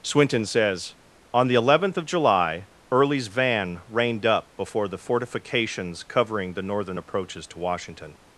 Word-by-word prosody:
Swinton 135 -6 +3
says: 95 -2 0 0.4
"On 125 +1 +5
the 125 - +3
eleventh 155 - +4
of 180 - -2
July 100 - +2 0.2
Early's 135 -1 +3
van 105 -6 0
reined 115 -1 -1
up - - +2
before 105 - -3
the 95 0 -9
fortifications 110 -5 -3
covering 110 -7 -1
the 95 - -6
northern 95 -2 -4
approaches 85 - -7
to - - -17
Washington. 90 0 -7
110 Hz, 145 wpm, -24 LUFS, 95-125 Hz, 0.4 s, On